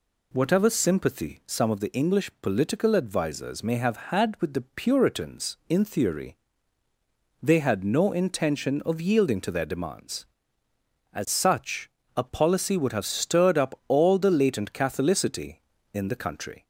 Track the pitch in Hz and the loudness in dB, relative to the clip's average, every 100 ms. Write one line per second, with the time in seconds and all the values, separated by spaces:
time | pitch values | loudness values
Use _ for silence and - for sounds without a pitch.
0 | _ _ _ 127 131 185 220 - 175 185 | _ _ _ -2 2 4 4 2 2 2
1 | 147 - 78 - - - 113 101 101 120 | 0 -2 -10 -10 -12 -2 0 0 -2 -2
2 | 160 196 - _ 98 98 156 214 220 208 | 0 0 -2 _ -2 0 0 0 2 2
3 | 120 95 82 67 64 64 104 120 123 - | 0 -2 -2 -6 -10 -6 -4 0 -2 -4
4 | - 185 226 208 160 139 - - 233 277 | -4 0 0 -2 -4 -4 -6 -6 0 2
5 | 190 - 76 62 - - _ 175 208 - | 2 0 -10 -10 -12 -12 _ 0 0 0
6 | 107 73 65 - _ _ _ _ _ _ | 0 -2 -10 -16 _ _ _ _ _ _
7 | _ _ _ _ 131 165 139 104 98 131 | _ _ _ _ 2 2 4 0 2 2
8 | 196 175 185 - 156 147 143 143 - 165 | 2 0 -2 0 -2 0 -2 -2 -4 -4
9 | 170 220 180 98 - 87 78 85 82 53 | 0 2 2 0 -2 -4 -4 -4 -6 -10
10 | - - - _ _ _ _ _ _ _ | -14 -14 -14 _ _ _ _ _ _ _
11 | _ 101 101 - 190 165 - - - _ | _ -8 -4 2 2 2 -4 -10 -10 _
12 | _ - 123 - 156 185 - 190 127 107 | _ -6 -6 0 2 2 0 0 0 -2
13 | - - - 170 185 156 131 - _ 139 | -4 -6 0 4 4 4 0 -4 _ 4
14 | 170 190 196 160 135 - 104 - 135 - | 4 4 4 4 2 0 -6 -2 -2 0
15 | 139 196 85 - 71 - _ _ _ 101 | 0 2 0 -4 -10 -14 _ _ _ -6
16 | 98 - - 78 - 55 | -4 -4 -6 -8 -14 -14